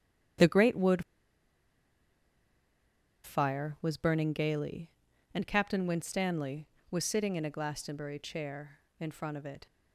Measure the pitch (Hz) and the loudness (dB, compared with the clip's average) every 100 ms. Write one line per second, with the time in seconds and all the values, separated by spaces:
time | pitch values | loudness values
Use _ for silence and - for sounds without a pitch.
0 | _ _ _ - 175 190 233 - 185 180 | _ _ _ 6 8 8 4 4 2 2
1 | - _ _ _ _ _ _ _ _ _ | -2 _ _ _ _ _ _ _ _ _
2 | _ _ _ _ _ _ _ _ _ _ | _ _ _ _ _ _ _ _ _ _
3 | _ _ - - 139 139 151 147 165 151 | _ _ -4 0 2 0 -4 -2 -4 0
4 | 165 160 156 147 156 151 143 - 165 _ | 2 2 0 0 0 -2 -4 -8 -14 _
5 | _ _ _ 196 196 208 202 190 180 170 | _ _ _ -6 0 0 2 0 0 -2
6 | - 196 185 165 139 147 151 _ _ 175 | -2 -2 0 0 -4 -6 -12 _ _ -4
7 | - 214 208 180 151 147 151 143 - 147 | 0 0 0 -2 -4 -4 -6 -6 -8 -8
8 | 147 143 - 165 147 143 147 143 _ _ | -8 -10 -8 -8 -8 -10 -14 -20 _ _
9 | 160 - 156 147 143 139 - _ _ | -8 -6 -6 -6 -10 -14 -20 _ _